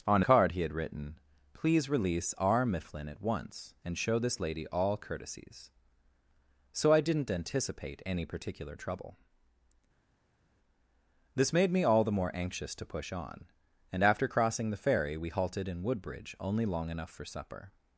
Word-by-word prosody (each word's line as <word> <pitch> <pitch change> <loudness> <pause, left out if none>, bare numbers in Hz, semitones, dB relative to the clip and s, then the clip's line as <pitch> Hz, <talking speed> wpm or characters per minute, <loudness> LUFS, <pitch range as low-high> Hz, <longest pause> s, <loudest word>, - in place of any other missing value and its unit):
On 100 -1 +6
card 95 -3 +7
he 90 +1 -3
had 80 -3 -2
written: 75 0 -7 0.3
"Please 160 -3 +2
release 90 - 0
R. 115 +7 +4
Mifflin 80 -8 -4
at 75 - -14
once - - -4
and 85 -1 -6
show 115 +4 +1
this 120 0 -1
lady 80 0 -4
all 95 +4 0
courtesies." 65 -9 -11 1.0
So 155 0 +5
I 155 - +8
didn't 150 -6 0
anticipate 90 +9 -4
any 90 -3 -3
particular - - -9
trouble. - - -9 2.2
This 135 +1 +3
made 180 +2 +5
me 185 0 +3
all 110 0 +7
the 110 - -2
more 95 -3 -1
anxious 90 +1 -5
to - - -10
push - - -8
on, - - -9 0.5
and 95 +1 -1
after 105 +6 +6
crossing 115 -2 +1
the 100 -2 -7
ferry 75 +1 +2
we 85 +1 -6
halted 95 +2 -3
in 90 -1 -6
Woodbridge 110 -5 -5
only 105 +4 -1
long 85 -5 -2
enough 80 -1 -7
for - - -13
supper. - - -11
95 Hz, 160 wpm, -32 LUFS, 85-120 Hz, 2.2 s, I